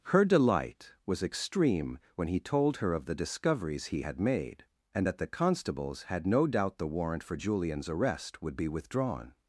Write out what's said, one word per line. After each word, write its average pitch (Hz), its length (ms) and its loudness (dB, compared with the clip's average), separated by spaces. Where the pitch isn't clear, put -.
Her 196 200 6
delight 123 680 4
was 92 160 0
extreme 87 760 0
when 85 120 -2
he 87 120 2
told 143 380 2
her 92 160 0
of 76 120 -2
the 80 100 -4
discoveries 85 720 -2
he 73 140 -2
had 69 200 -6
made, 95 460 -2
and 95 120 2
that 92 120 0
the - 100 -4
constables 73 760 -2
had 87 240 -4
no 131 200 4
doubt 104 300 0
the 80 100 -4
warrant 82 360 -2
for 85 140 -6
Julian's 82 540 -2
arrest 87 540 -4
would 78 140 -4
be 80 100 -2
withdrawn. 80 680 -4